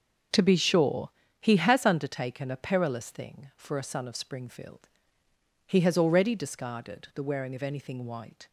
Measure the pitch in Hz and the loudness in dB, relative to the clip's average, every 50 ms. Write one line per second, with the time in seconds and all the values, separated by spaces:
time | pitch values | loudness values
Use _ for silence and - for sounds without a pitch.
0 | _ _ _ _ _ _ - - 180 190 190 160 - - - 175 147 123 - - | _ _ _ _ _ _ 2 4 6 6 4 4 4 2 4 4 4 2 0 -4
1 | - - _ _ _ _ _ _ - 226 214 170 165 202 254 269 - 220 175 151 | -8 -10 _ _ _ _ _ _ 2 4 4 4 6 4 4 6 4 2 2 2
2 | - 135 - - 131 127 - - 143 127 131 - - - 202 185 175 147 123 117 | -2 -6 -6 -6 -6 -6 -6 -8 -8 -8 -8 -8 -4 -2 0 0 0 0 -2 -4
3 | - - _ - - 107 - - 143 135 _ _ - - 151 139 131 - - 143 | -8 -12 _ -14 -14 -14 -14 -20 -20 -20 _ _ -10 -6 -6 -6 -6 -6 -8 -8
4 | 123 123 113 - - _ 143 127 127 120 - - - - - _ _ _ _ _ | -8 -8 -10 -12 -10 _ -10 -12 -12 -12 -14 -16 -16 -16 -18 _ _ _ _ _
5 | _ _ _ _ _ _ _ _ _ _ _ _ _ _ - 190 165 185 165 175 | _ _ _ _ _ _ _ _ _ _ _ _ _ _ 2 4 4 4 4 4
6 | 165 165 165 180 190 240 240 190 147 131 - - 135 123 120 117 120 - 87 - | 2 4 4 4 4 2 -2 -4 -6 -10 -8 -10 -8 -8 -8 -10 -10 -12 -14 -14
7 | - - _ - 139 139 143 139 131 131 135 123 139 139 143 139 - - 131 127 | -16 -14 _ -8 -6 -4 -4 -4 -4 -8 -8 -8 -6 -6 -6 -8 -8 -10 -10 -10
8 | 123 120 117 117 110 - - _ - _ | -8 -10 -10 -12 -12 -16 -20 _ -20 _